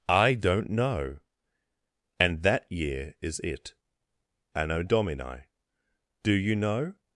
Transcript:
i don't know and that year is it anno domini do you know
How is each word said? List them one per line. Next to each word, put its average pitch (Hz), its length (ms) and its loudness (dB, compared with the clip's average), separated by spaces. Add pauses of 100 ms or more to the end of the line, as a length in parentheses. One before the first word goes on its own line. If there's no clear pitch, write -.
i 104 240 4
don't 98 380 0
know 95 480 -2 (1000)
and 85 220 4
that 98 300 2
year 76 500 -4
is 78 200 -6
it - 340 -8 (800)
anno 80 260 0
domini 76 640 -2 (800)
do 107 100 2
you 101 220 2
know 107 400 -2 (200)